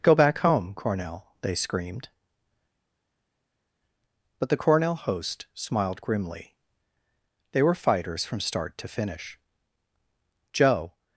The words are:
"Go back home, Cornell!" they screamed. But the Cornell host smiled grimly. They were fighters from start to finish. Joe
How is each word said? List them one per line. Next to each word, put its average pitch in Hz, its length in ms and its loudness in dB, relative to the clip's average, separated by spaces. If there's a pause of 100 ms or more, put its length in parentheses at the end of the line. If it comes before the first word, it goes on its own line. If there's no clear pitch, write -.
"Go 160 140 8
back 147 240 4
home, 110 340 2
Cornell!" 90 680 -6
they 95 120 -4
screamed. 90 560 -6 (2250)
But - 80 -2
the 147 80 2
Cornell 165 400 2
host - 580 -6
smiled 98 480 -2
grimly. 90 540 -6 (960)
They 135 100 2
were 170 140 4
fighters 87 500 -2
from 110 160 -8
start - 380 -6
to - 80 -12
finish. 95 520 -8 (1160)
Joe 107 400 2 (240)